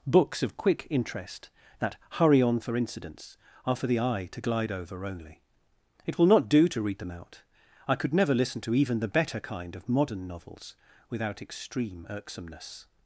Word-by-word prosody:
Books - - +5
of - - -3
quick - - +1
interest, - - -4 0.3
that - - -3
hurry 150 -6 +6
on 120 -1 +3
for 115 +1 -5
incidents, 110 -9 -6 0.3
are 130 - +1
for 130 +1 -4
the 120 -2 +2
eye 115 -6 -1
to - - -10
glide 115 -2 -1
over 95 0 -8
only. 85 -5 -11 0.6
It - - -5
will 170 - +7
not 215 +5 +7
do 150 +3 +8
to 115 - -3
read 105 -1 -3
them 90 -4 -8
out. 85 0 -16 0.5
I - - +3
could - - -4
never 180 -6 +4
listen 125 -1 0
to 115 - -3
even 125 -3 +2
the 115 - -2
better 95 - 0
kind 90 0 -9
of 95 +4 -14
modern 120 -8 0
novels 85 -2 -13 0.3
without - - -5
extreme 95 -9 -7
irksomeness. 90 -6 -11
115 Hz, 185 wpm, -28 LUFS, 90-125 Hz, 0.6 s, do